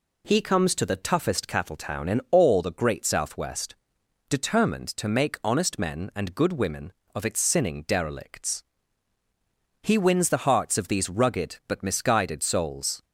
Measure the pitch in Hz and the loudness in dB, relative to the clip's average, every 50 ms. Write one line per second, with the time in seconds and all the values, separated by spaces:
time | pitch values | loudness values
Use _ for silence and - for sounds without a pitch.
0 | _ _ _ _ _ - 202 220 214 - 196 185 185 180 - - 127 - 95 - | _ _ _ _ _ 2 2 2 2 2 2 4 4 2 2 0 -2 -2 -2 -4
1 | - - 185 165 - - 95 - - - - 101 85 - 78 - - - 73 69 | 0 -2 -2 0 0 -2 -2 -2 -4 -2 -4 -4 -2 -4 -10 -12 -8 -8 -6 -4
2 | 73 87 104 127 - _ - 185 180 143 107 90 87 90 82 - 117 120 101 - | -2 0 -2 -2 0 _ 6 6 8 8 6 4 2 -2 -4 0 0 0 0 0
3 | - - - 82 76 - - - 78 67 62 - - - - _ _ _ _ _ | -2 0 0 0 -2 -2 -6 -8 -8 -6 -6 -8 -10 -10 -12 _ _ _ _ _
4 | _ _ _ _ _ _ 147 139 - - - 226 226 120 76 65 64 - - - | _ _ _ _ _ _ -4 -2 -2 0 2 2 2 2 -2 -4 -8 -10 -10 -6
5 | - 107 107 123 - - - - - 107 117 151 180 - - - 92 80 71 78 | -4 -2 0 0 0 -2 -4 -4 -2 0 0 0 0 -2 -2 -2 -4 -4 -4 -6
6 | 92 107 _ 101 101 92 90 - 147 185 185 139 110 87 73 71 73 85 _ _ | -8 -8 _ -6 -6 -6 0 0 0 0 2 0 -2 -2 -2 -8 -12 -14 _ _
7 | _ _ _ 104 101 113 - - - - - 180 127 87 71 73 76 - 104 90 | _ _ _ -6 -6 -4 -2 -2 -2 2 2 2 0 0 -4 -6 -4 -2 0 0
8 | 82 76 71 65 - _ - - - - - - _ _ _ _ _ _ _ _ | 0 -2 -6 -10 -12 _ -20 -10 -6 -6 -6 -6 _ _ _ _ _ _ _ _
9 | _ _ _ _ _ _ _ _ _ _ _ _ _ _ _ _ - - 214 220 | _ _ _ _ _ _ _ _ _ _ _ _ _ _ _ _ 0 2 2 4
10 | 180 185 180 180 175 - - 135 - 139 127 107 85 - - - 92 - 107 95 | 4 4 4 4 2 2 0 2 4 4 4 4 2 0 -2 -4 0 0 -2 -2
11 | 90 - 87 104 123 127 - 95 80 - - - _ - 101 - - 98 - - | -2 -2 0 2 2 2 2 -2 -4 -4 -8 -18 _ -8 -6 -4 -2 -4 -4 -2
12 | - 131 117 110 95 87 80 120 - - - 95 85 73 69 69 69 - - - | 2 2 2 2 2 0 -4 -6 -4 0 0 0 0 -2 -6 -6 -6 -6 -6 -6
13 | _ _ | _ _